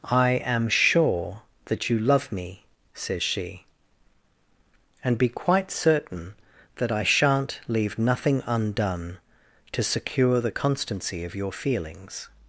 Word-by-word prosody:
"I 125 0 +3
am 115 -2 0
sure 105 - +3 0.2
that - - -2
you 115 -2 +2
love 140 +4 +2
me," 95 0 -9 0.3
says - - -5
she, - - -3 1.4
"and 125 -2 +1
be 125 +1 +3
quite 190 +9 +1
certain 105 - 0 0.4
that 120 -2 -1
I 105 -1 -1
shan't 135 +7 +3
leave 110 -2 -2
nothing 125 +4 +1
undone 100 -6 -2 0.5
to - - -1
secure 125 -2 +1
the 115 -2 -2
constancy 105 -10 -3
of 85 +2 -9
your 100 -1 -4
feelings." 95 - -5
115 Hz, 125 wpm, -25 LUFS, 95-130 Hz, 1.4 s, I